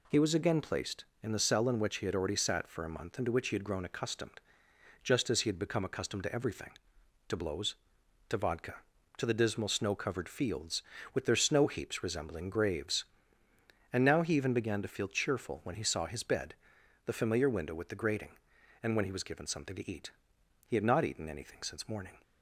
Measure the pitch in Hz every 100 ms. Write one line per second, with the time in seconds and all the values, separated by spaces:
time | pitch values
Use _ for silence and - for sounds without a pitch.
0 | - 147 151 160 170 160 - 69 64 -
1 | - _ 110 107 - 110 123 120 104 -
2 | 95 95 95 101 - 90 - - 80 78
3 | 85 - 120 123 - 101 101 95 90 -
4 | - - - - _ - _ _ - -
5 | - 123 - 113 113 90 98 107 95 -
6 | 92 101 95 120 127 - - - _ -
7 | _ _ _ 92 80 78 107 - _ _
8 | _ _ _ 107 95 82 - - _ _
9 | _ - 120 110 113 104 101 - 107 98
10 | - 92 85 - 127 78 82 - - -
11 | - 131 - 117 - 147 143 - - -
12 | 92 82 76 82 92 110 107 82 69 -
13 | - _ _ _ _ _ - _ _ 127
14 | 131 156 170 151 131 120 110 104 98 -
15 | 98 - - 127 - 69 90 85 110 98
16 | 80 - - 101 71 - - - _ _
17 | - - 117 117 139 107 78 80 85 98
18 | 110 104 73 - _ _ - - 117 110
19 | 95 92 - - 76 76 71 95 - 87
20 | - _ _ _ _ _ _ 113 107 143
21 | 110 - 78 71 - - - - - 107
22 | 92 - _ _